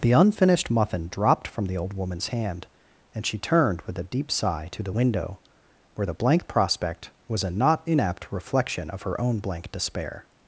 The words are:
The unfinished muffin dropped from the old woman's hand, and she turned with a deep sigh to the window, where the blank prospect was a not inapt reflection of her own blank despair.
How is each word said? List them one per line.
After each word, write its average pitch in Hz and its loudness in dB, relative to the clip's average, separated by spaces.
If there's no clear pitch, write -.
The 120 4
unfinished 180 6
muffin 104 0
dropped - 2
from - -4
the 92 -2
old 92 -4
woman's 90 -6
hand, 101 -4
and 113 -6
she - -4
turned 120 2
with 90 -8
a 87 -6
deep 131 -4
sigh 80 -2
to - -10
the 98 -6
window, 101 0
where 101 -2
the 95 -4
blank 143 2
prospect - -2
was 101 -2
a 92 -2
not 131 2
inapt 135 0
reflection 95 -2
of 95 -10
her 92 -4
own 117 0
blank 87 -6
despair. - -8